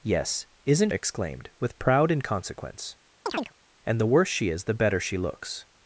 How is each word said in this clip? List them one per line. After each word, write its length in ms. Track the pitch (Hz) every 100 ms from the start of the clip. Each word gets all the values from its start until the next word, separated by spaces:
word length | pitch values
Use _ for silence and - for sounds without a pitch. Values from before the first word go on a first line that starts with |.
'Yes, 420 | 110 85 - - - _
isn't 260 | - 147 214
exclaimed, 600 | - - - 85 65 - _
with 180 | 123 -
proud 320 | - 131 160
inconsequence. 840 | 156 - 98 - - - - - - _ _ - - - _ _ _
'And 160 | - 113
the 60 | 110
worse 220 | 143 190
she 200 | - 101
is 160 | 82
the 100 | -
better 240 | 107 110 95
she 180 | - 92
looks.' 500 | 90 - - - - _